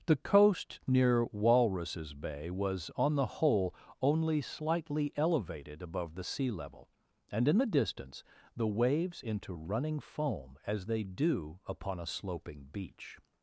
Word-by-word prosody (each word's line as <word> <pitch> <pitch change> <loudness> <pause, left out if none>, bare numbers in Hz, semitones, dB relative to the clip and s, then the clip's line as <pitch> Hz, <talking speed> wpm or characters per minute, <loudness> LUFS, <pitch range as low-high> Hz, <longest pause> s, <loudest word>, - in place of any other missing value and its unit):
The 160 - +7
coast 200 +6 +5
near 125 -2 +5
Walruses' 105 -9 +2
Bay 75 +2 -6
was, 95 -1 -2
on 150 - +3
the 140 -3 0
whole, 100 - +3 0.3
only 155 +2 +3
slightly 155 0 -2
elevated 90 - -1
above 85 -1 -5
the 90 - -6
sea 130 +8 -1
level, 100 -8 -8 0.4
and 115 +5 +1
in 155 +9 +6
the 265 - +3
distance 110 - -1 0.3
the 115 -2 0
waves 140 - +1
into 105 -5 -5
running 110 - -3
foam 70 - -5
as 105 -2 -3
they 110 -1 0
do 95 - -1
upon 95 -1 -5
a 85 - -8
sloping 85 -7 -6
beach. 90 +5 -10
110 Hz, 145 wpm, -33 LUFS, 90-145 Hz, 0.4 s, The